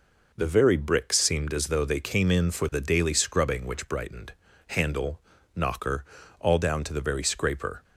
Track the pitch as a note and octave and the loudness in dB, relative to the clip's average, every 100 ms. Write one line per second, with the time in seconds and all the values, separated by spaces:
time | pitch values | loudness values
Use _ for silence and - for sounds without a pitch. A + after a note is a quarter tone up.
0 | _ _ _ - E2 F#2+ C3 E2 D2 E2 | _ _ _ -4 2 6 6 4 2 0
1 | - - - D#2 D2 D2 C#2+ D#2 C#2+ C#2+ | 2 0 0 0 -2 -2 0 0 0 -4
2 | - G#2 F#2 F2+ F2 - D#2+ D2 D2 E2+ | -2 2 4 4 2 0 -2 -2 0 2
3 | E2 D2+ - F2+ D2 B1 B1 - - C#2 | 2 0 0 0 0 -2 -6 -10 -6 -6
4 | A#1+ A#1+ - - _ _ - - D2+ C#2+ | -6 -12 -16 -20 _ _ -6 -2 -2 -2
5 | C2+ D#2 _ _ _ - C#2 - C2+ C#2 | -4 -6 _ _ _ -4 -4 -2 -4 -4
6 | - - - - - E2+ E2 D2+ D2 D2 | -6 -20 -20 -2 2 2 2 -2 -4 -4
7 | C#2+ C#2 C#2+ - D2 C#2 G1+ G1+ _ | -2 -2 -4 -2 -4 -4 -8 -10 _